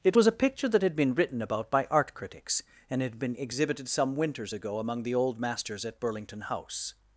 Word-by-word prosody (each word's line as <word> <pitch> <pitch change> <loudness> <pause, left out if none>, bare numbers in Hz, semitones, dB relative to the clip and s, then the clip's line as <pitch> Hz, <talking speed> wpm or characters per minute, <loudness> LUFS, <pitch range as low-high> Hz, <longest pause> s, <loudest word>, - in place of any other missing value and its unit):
It 185 +5 +6
was 230 -1 +9
a - - +10
picture 265 +3 +1
that 215 -3 +5
had 185 -4 +2
been 140 -4 +4
written 130 -6 +1
about 110 0 -3
by 135 -1 +4
art 150 -3 +4
critics, - - -3 0.3
and 130 0 0
had 120 -3 -4
been 125 -2 -2
exhibited 140 +1 -2
some 135 -1 +2
winters 145 -10 -2
ago 105 0 -5
among 120 +2 -3
the 120 +2 -2
old 125 -2 +1
masters 115 -3 -3
at 110 0 -8
Burlington 105 -3 -5
House. - - -5
130 Hz, 220 wpm, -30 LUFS, 115-150 Hz, 0.3 s, a